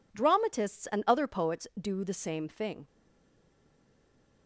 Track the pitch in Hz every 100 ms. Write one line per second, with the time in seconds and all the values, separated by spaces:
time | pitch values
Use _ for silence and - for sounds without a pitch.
0 | _ - 285 381 453 - 202 - - 202
1 | - 247 277 190 160 170 - - 196 190
2 | 196 190 - 160 156 - 214 - 147 _
3 | _ _ _ _ _ _ _ _ _ _
4 | _ _ _ _